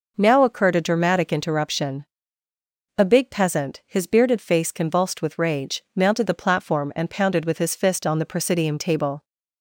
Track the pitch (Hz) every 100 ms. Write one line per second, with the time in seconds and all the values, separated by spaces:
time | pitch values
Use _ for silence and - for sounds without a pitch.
0 | _ - 202 269 254 - 190 175 160 170
1 | 170 185 165 151 165 156 151 - 143 139
2 | - _ _ _ _ _ _ _ _ -
3 | 190 240 254 - 185 160 139 - _ 196
4 | 180 220 247 233 - 170 165 - 165 180
5 | 185 - 156 - 165 147 135 - _ -
6 | 190 214 214 - 202 180 - 151 143 151
7 | 165 - 196 170 165 156 170 - 190 185
8 | 160 160 156 175 - 175 156 151 - 156
9 | 143 143 _ _ _ _